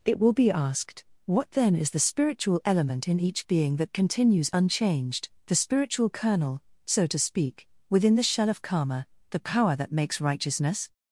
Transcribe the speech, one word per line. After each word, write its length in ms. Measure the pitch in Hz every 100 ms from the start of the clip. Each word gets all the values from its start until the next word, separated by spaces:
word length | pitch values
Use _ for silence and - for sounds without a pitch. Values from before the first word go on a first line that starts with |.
It 160 | - 233
will 140 | 226
be 160 | 233 233
asked, 540 | 185 139 135 - - _ - -
What 240 | 185 -
then 240 | 269 233
is 160 | 165 151
the 80 | 156
spiritual 640 | - - 302 - - 175
element 420 | - 185 139 127 175
in 140 | 175
each 260 | 180 - -
being 300 | 170 147 143
that 160 | 160
continues 580 | - 190 - 240 190 147
unchanged, 800 | 180 185 - 214 147 127 123 - - -
the 80 | 170
spiritual 520 | - 269 277 - 226
kernel, 540 | - 226 196 139 135 _ - -
so 220 | - 165
to 100 | 156
speak, 500 | - - 139 - - - _
within 240 | 196 214
the 80 | 220
shell 260 | 233 - 214
of 140 | 208
karma, 460 | - 175 135 131 139 - _
the 80 | 180
power 340 | - 226 214
that 180 | 139 139
makes 280 | 156 147 -
righteousness? 720 | 147 143 143 - 147 202 - _ _